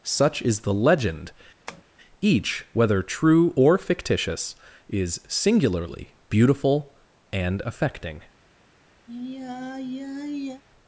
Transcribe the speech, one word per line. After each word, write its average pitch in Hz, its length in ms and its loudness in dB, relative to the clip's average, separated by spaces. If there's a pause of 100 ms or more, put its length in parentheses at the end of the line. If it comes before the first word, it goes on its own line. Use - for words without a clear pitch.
Such - 380 0
is 110 200 0
the 101 120 -2
legend, 104 580 0 (880)
each, 160 520 0
whether 113 300 2
true 160 520 4
or 147 220 6
fictitious, - 800 -4 (340)
is 92 380 -4
singularly 120 880 0 (140)
beautiful 135 680 2 (380)
and 95 300 -2
affecting. 120 600 -6 (2750)